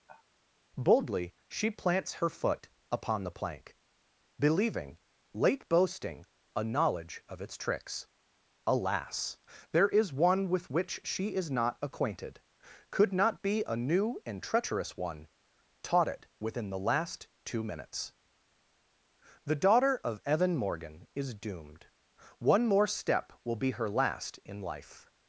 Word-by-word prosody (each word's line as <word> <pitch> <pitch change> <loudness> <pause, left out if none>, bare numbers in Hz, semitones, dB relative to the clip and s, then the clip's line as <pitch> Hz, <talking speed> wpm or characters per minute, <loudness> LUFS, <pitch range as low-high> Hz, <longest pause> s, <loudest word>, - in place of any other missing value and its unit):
Boldly 90 0 +3
she 220 +1 0
plants 190 -3 0
her 170 - +1
foot - - -2 0.2
upon - - -1
the - - -5
plank, - - -8 0.6
believing, 165 +10 +2 0.3
late 275 - +2
boasting, 180 +2 +2 0.3
a 110 - +1
knowledge 110 - 0
of - - -11
its - - -8
tricks. - - -4 0.6
Alas! - - 0 0.3
there 170 +5 +6
is 210 -5 +3
one 180 +6 +4
with 180 -4 -1
which 170 +6 -1
she 195 +1 -2
is 180 -4 0
not 120 -3 0
acquainted 145 -2 -4 0.5
could 200 -1 +4
not 195 +4 +3
be 210 +2 +1
a 115 - -1
new 180 - +1
and 100 -5 -7
treacherous - - 0
one, 80 -3 -6 0.5
taught - - +4
it - - -7
within 110 -2 -4
the 95 0 -4
last 160 +3 0 0.2
two 115 -2 -3
minutes. 110 - -6 1.3
The 155 - +1
daughter 245 - +5
of 110 -3 -3
Evan 170 +4 +3
Morgan 85 - -4
is 135 -5 -4
doomed; 85 -7 -10 0.5
one 235 +4 +5
more 205 0 +5
step 210 - 0
will 115 0 -1
be 130 +3 0
her 115 -4 -2
last - - 0
in 100 +1 -11
life! 95 - -9
150 Hz, 135 wpm, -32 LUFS, -, 1.3 s, there